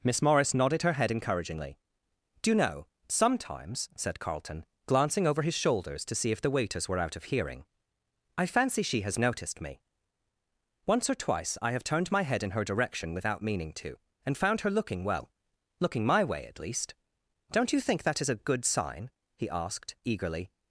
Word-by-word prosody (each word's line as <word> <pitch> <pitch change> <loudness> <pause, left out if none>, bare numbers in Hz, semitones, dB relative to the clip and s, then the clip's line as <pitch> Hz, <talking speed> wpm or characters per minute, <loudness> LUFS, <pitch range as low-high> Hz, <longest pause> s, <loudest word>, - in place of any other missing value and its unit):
Miss 125 -1 +3
Morris 145 -2 +6
nodded 130 +5 +3
her 175 0 +4
head 115 -7 +2
encouragingly. 80 -9 -3 0.6
"Do 225 - +4
you - - +5
know, 210 - +1 0.2
sometimes," 235 +2 +1
said - - -4
Carlton, 80 +2 -7 0.2
glancing 145 +7 +4
over 150 +2 +2
his 170 +2 +1
shoulders 70 - 0
to 115 - -5
see 115 0 +2
if 110 - -2
the 145 - +2
waiters 130 -9 -1
were 90 - 0
out 85 -3 -2
of - - -11
hearing, 65 +1 -3 0.7
"I 180 +2 +1
fancy 245 +3 +3
she 125 - 0
has 100 +1 -2
noticed 120 0 0
me. - - -10 1.1
Once 225 +4 +4
or 270 - +1
twice - - -1
I 120 +1 +1
have 125 - -2
turned 165 +5 0
my 200 0 +4
head 125 - -1
in 105 -2 -3
her 105 0 -1
direction 100 -6 -1
without 100 +3 -2
meaning 90 -8 -3
to, - - -10 0.3
and 140 0 -1
found 200 +6 +3
her 205 - +1
looking 200 - -1
well, 95 -11 -2 0.5
looking - - 0
my - - +6
way, - - -4
at - - -18
least. - - -3 0.6
Don't 235 +3 +3
you 295 - +4
think 255 - 0
that 155 -1 +1
is 145 - +1
a 115 -6 -2
good 130 -4 +1
sign?" - - 0 0.2
he - - -5
asked, - - -5
eagerly. 90 -5 -3
125 Hz, 190 wpm, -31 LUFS, -, 1.1 s, Morris